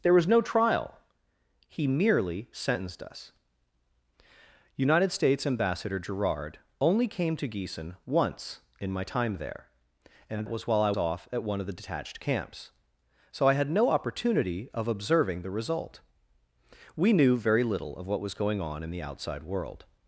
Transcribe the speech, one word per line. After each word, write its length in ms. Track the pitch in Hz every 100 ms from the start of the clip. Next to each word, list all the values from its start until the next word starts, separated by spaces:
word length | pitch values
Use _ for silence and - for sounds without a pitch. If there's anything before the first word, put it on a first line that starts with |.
There 100 | 175
was 140 | 180 165
no 140 | 233
trial. 560 | 226 226 226 110 - - _ _ _ _ _ _ _
He 200 | - 143
merely 600 | 135 214 156 92 87 120
sentenced 520 | - - 120 95 -
us. 280 | - - - _ _ _ _ _ _ _ _ _ _ - - _ _
United 360 | - 135 160 185
States 340 | - 139 139
Ambassador 540 | 147 120 98 90 - 95
Gerard 580 | 90 98 98 73 76 - _ _
only 280 | 147 214 240
came 300 | - 165 160
to 100 | 135
Giessen 480 | 107 92 - 80 90 -
once 540 | 151 110 - - - _ _
in 120 | 95
my 120 | 95
time 340 | 95 127 117 92
there, 300 | 69 50 - _ _ _ _ - _
and 200 | 107 110
was 200 | 113 -
while 140 | 107
I 100 | 107
off 320 | 101 85 85 -
at 100 | 123
one 160 | 113 101
of 80 | 95
the 80 |
detached 460 | 90 - 80 - -
camps, 500 | - 120 - - - _ _ _ _ _ _
so 160 | - 135
I 60 |
had 140 | 135 143
no 200 | 180 247
opportunity 800 | 151 123 - 240 202 95 87 123
of 140 | - 113
observing 540 | 104 104 160 104 90
the 100 | 92
result. 480 | 101 113 165 - - _ _ _ _ _ _ _ - -
We 160 | - 202
knew 260 | 190 135 123
very 280 | 110 110
little 320 | 120 101 73 73
of 100 | 92
what 140 | 98
was 140 | 101
going 260 | - 104 104
on 200 | 80 76
in 100 | 80
the 120 | 87
outside 400 | 73 69 - 71
world. 420 | 78 95 67 50 - _